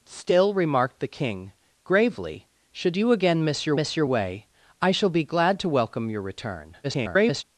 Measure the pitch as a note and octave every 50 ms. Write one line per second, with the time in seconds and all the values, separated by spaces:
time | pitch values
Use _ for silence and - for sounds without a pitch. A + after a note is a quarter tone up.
0 | _ - - - - - F#3+ F3+ F#3+ G#3 G3+ F#3+ F3 D#3 C#3+ B2+ B2 B2+ _ _
1 | D3 B2+ - - D3 A#2+ G2+ F#2 F#2 G2+ _ _ _ _ _ _ _ - F3+ G3+
2 | A#3 A#3+ - G2+ F2+ D#2+ D#2 - _ _ _ _ _ _ _ - - F#3 E3+ G3
3 | G#3+ A#3+ A#3+ F#3+ F#3 F3 E3+ E3 D#3 D#3 C#3+ - - D#3 D3 C#3 D3+ - - D#3+
4 | D3+ C3 C3 A2+ G2 F#2 F#2 G#2+ - _ _ _ _ _ _ _ F3 F#3 F#3 -
5 | G#3+ F#3+ D#3+ E3+ D3+ - D#3+ E3+ E3 F3+ G3 F#3 - F3 C#3+ C3 A2+ G#2+ - B2+
6 | A2+ A2+ G#2+ G#2 F#2+ G2 F#2 - - A2+ F#2 D#2+ D2+ D#2+ F2 - - C#3 - C#3+
7 | A#2 G2 E2 F#3+ G#3+ A#3 C#3 - - _ _